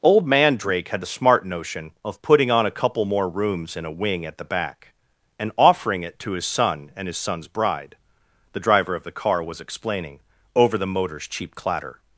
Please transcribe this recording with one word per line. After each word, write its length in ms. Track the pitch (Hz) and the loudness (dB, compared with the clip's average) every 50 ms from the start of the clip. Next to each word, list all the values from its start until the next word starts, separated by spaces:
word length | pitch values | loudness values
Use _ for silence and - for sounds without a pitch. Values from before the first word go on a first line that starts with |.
| - | 6
"Old 220 | 160 196 220 180 | 6 6 6 4
man 300 | 139 135 139 151 151 135 | 4 4 6 6 4 4
Drake 320 | 107 - 98 92 90 87 | 2 -2 -2 -2 -2 -2
had 140 | - - 98 | -4 -6 -6
the 60 | 90 | -6
smart 400 | - - - 131 127 123 - - | -8 -8 2 4 6 6 6 2
notion 460 | 95 90 85 80 - - 85 78 78 _ _ - | -4 -8 -6 -8 -8 -10 -10 -12 -12 _ _ -10
of 180 | 107 98 _ | -10 -10 _
putting 280 | - - 151 143 135 120 | 4 4 6 6 6 4
on 140 | 117 117 110 | 4 2 2
a 60 | 101 | 2
couple 340 | - - - 123 - 113 104 | -2 0 -2 -2 0 0 -2
more 240 | 98 101 101 95 90 | 0 0 0 0 0
rooms 460 | 82 98 104 104 98 85 82 80 - | -2 -2 -2 -2 -2 -4 -6 -8 -8
in 100 | 85 82 | -8 -8
a 60 | 80 | -8
wing 340 | 78 85 104 104 95 87 82 | -6 -4 -4 -2 -2 -4 -6
at 120 | 80 78 | -10 -10
the 80 | - 78 | -12 -10
back, 480 | _ 95 90 85 71 67 _ _ _ _ _ _ _ _ _ _ _ _ | _ -4 -4 -4 -6 -10 _ _ _ _ _ _ _ _ _ _ _ _
and 140 | - 110 107 - | -8 -8 -6 0
offering 460 | - 135 170 180 - - 117 98 90 | 6 6 6 6 4 -2 -4 -4 -4
it 160 | 85 87 - _ | -6 -10 -12 _
to 120 | - 95 | -8 -6
his 120 | 95 90 85 | -6 -6 -6
son 460 | - - - 120 101 80 76 71 73 _ | -4 0 0 0 0 0 -4 -10 -16 _
and 140 | 98 95 90 | -10 -10 -8
his 80 | 82 | -8
son's 320 | - - 104 90 82 78 73 | -8 -6 -6 -6 -6 -8 -10
bride," 480 | _ 107 110 101 85 71 71 - - _ _ _ _ _ _ _ _ _ _ _ | _ -2 -2 -2 -2 -4 -8 -16 -20 _ _ _ _ _ _ _ _ _ _ _
the 80 | _ 101 | _ -4
driver 340 | 85 113 104 101 90 92 90 | 2 4 4 4 4 0 -6
of 80 | 82 | -6
the 80 | - 87 | -8 -12
car 320 | _ - - 107 95 87 | _ -6 -2 -2 -2 0
was 160 | 82 82 82 - | -2 -6 -10 -12
explaining, 600 | 80 - - - - 113 104 95 85 73 71 71 _ _ _ _ _ _ _ | -14 -14 -16 -10 -6 -6 -6 -6 -6 -10 -14 -20 _ _ _ _ _ _ _
over 220 | 123 120 117 110 | 4 4 4 2
the 100 | 101 95 | -2 -4
motor's 400 | 95 92 95 92 87 78 73 - | -2 -2 -4 -4 -4 -8 -12 -14
cheap 280 | - - - 90 82 _ | -12 -12 -12 -12 -12 _
clatter. 420 | - - 98 87 78 71 65 62 _ _ _ _ | -8 -6 -6 -6 -6 -8 -12 -18 _ _ _ _